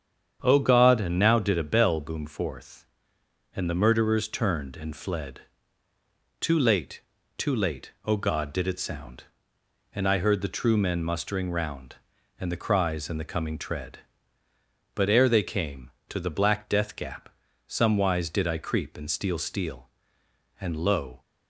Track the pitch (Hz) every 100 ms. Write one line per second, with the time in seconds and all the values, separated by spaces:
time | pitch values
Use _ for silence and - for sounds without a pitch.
0 | _ _ _ _ 123 143 131 123 127 120
1 | 92 87 104 117 95 85 76 110 104 80
2 | 73 80 73 - 85 67 - - _ _
3 | _ _ _ _ _ - 87 85 107 113
4 | 110 110 - - 107 82 69 80 80 76
5 | - 82 71 64 - _ _ _ _ _
6 | _ _ _ _ - 165 120 98 71 -
7 | _ _ _ - - 123 95 71 - _
8 | - 107 101 78 76 90 90 90 - 73
9 | 60 62 - _ _ _ _ _ _ 101
10 | 98 98 101 104 92 - 117 110 95 87
11 | 82 82 - 95 92 87 80 69 65 -
12 | _ _ _ _ 92 85 - 101 85 80
13 | - 80 78 85 80 78 - 76 64 -
14 | _ _ _ _ _ _ _ _ _ -
15 | 98 113 127 110 - 101 78 67 65 _
16 | _ 95 85 78 101 104 - 104 107 -
17 | 69 - - _ _ _ _ - 113 104
18 | 98 90 82 101 85 82 - 110 73 -
19 | 76 - 95 82 - 101 85 65 - _
20 | _ _ _ _ _ _ 92 78 90 92
21 | 67 65 _ _